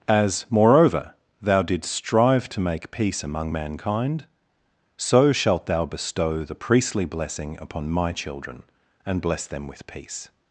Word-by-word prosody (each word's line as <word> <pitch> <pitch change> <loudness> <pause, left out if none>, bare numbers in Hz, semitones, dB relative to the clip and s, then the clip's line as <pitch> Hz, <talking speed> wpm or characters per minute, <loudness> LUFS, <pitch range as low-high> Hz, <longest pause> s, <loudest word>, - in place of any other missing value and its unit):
As, 105 -3 +2
moreover, 115 - +6 0.3
thou 95 -1 +4
didst 90 -2 -3
strive 125 +2 +3
to - - -7
make 85 -3 -4
peace 100 -9 -2
among 80 +2 -6
mankind, 105 - -4 0.7
so 135 +3 +5
shalt - - +1
thou 80 0 -1
bestow 80 0 -3
the 75 - -10
priestly 120 -5 +1
blessing 75 -1 -7
upon 75 0 -8
My 85 +1 -1
children, 70 -6 -9 0.4
and 95 -2 -3
bless 85 -2 -3
them 70 -1 -9
with 70 - -16
peace." - - -11
90 Hz, 145 wpm, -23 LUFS, 80-110 Hz, 0.7 s, moreover